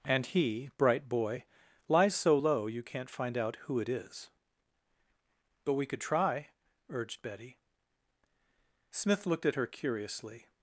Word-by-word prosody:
And 130 -2 +3
he, 135 - 0
bright 130 -1 +4
boy, 115 -3 -1 0.4
lies 180 +5 +6
so 165 -5 +6
low 145 -6 +3
you 120 +2 -5
can't 130 +1 -8
find 125 -1 -4
out 115 -1 -1
who 130 -4 -2
it 110 - -3
is." 125 -1 -6 1.4
"But 140 - +2
we 140 0 0
could - - -6
try," - - +1 0.4
urged - - -6
Betty. 125 +2 -11 1.3
Smith 205 -1 +1
looked 165 -2 0
at 150 - +4
her 130 -4 0
curiously. 110 -3 -6
130 Hz, 140 wpm, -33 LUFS, 115-150 Hz, 1.4 s, lies